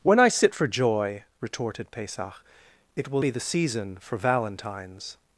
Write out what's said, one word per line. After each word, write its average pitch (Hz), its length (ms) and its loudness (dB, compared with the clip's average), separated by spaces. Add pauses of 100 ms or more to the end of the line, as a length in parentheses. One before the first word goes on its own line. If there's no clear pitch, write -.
"When 202 160 8
I 247 100 8
sit - 260 2
for 156 120 0
joy," 107 560 0 (180)
retorted 113 500 -8
Pesach, 98 420 -10 (640)
"it 135 160 -6
will 139 100 0
be 139 100 0
the 117 100 -6
season 113 600 -2
for - 160 -8
valentines." 98 1000 -4 (200)